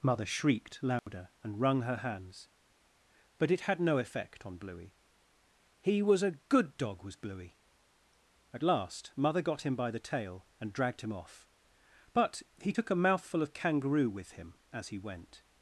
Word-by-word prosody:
Mother 120 -5 +3
shrieked 140 -8 +1
louder, 105 -8 -3
and 105 +1 -7
wrung 135 0 +5
her 125 +1 -2
hands; 95 -5 -8 0.9
but 160 +2 +2
it 185 +2 +2
had 195 -2 +3
no 160 -5 +4
effect 120 -4 -6
on 90 -2 -11
Bluey. 90 -1 -14 0.8
He 200 +2 +3
was 205 -1 +6
a 185 -8 +1
good 260 - +5
dog, 95 -4 -5
was 100 -1 -11
Bluey! 95 -5 -12 1.0
At - - -9
last, - - +1
Mother 155 +6 +2
got 155 -4 -1
him 140 -4 -1
by 125 -1 -1
the 115 - -5
tail 95 -4 -6
and 110 -2 -7
dragged 125 0 -1
him 110 -2 -5
off, 90 -6 -14 0.7
but - - +3 0.2
he 200 +2 0
took 225 +2 -1
a 180 -2 +3
mouthful 185 -3 +3
of 150 -1 -2
kangaroo 145 -5 +2
with 100 -3 -10
him - - -16 0.2
as - - -7
he 105 - -8
went. 95 -4 -13
125 Hz, 175 wpm, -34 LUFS, 100-165 Hz, 1.0 s, was